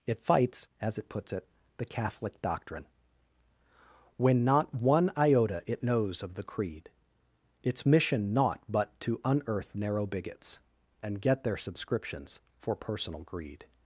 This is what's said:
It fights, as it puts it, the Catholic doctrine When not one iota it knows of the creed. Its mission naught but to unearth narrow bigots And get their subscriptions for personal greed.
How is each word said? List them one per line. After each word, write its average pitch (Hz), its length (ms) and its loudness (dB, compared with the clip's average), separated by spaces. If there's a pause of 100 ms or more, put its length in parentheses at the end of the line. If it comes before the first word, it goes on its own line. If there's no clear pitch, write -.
It 117 120 -2
fights, 131 480 2 (120)
as 107 180 -2
it - 120 -10
puts - 220 -8
it, 95 160 -8 (300)
the - 80 -4
Catholic - 560 -6
doctrine 80 460 -4 (1300)
When 127 260 6
not 139 300 4
one 143 440 4
iota 120 480 4
it - 180 -4
knows 113 400 0
of 90 120 -10
the 101 80 -8
creed. 82 460 -6 (760)
Its - 220 -2
mission 135 480 4
naught 123 340 2
but 104 340 -2
to 117 220 -2
unearth 127 520 -2
narrow 104 300 -2
bigots 95 540 -8 (440)
And 101 180 -6
get 131 220 4
their 107 140 -2
subscriptions - 840 -6 (180)
for 110 180 -2
personal 87 460 -6
greed. 78 440 -10 (200)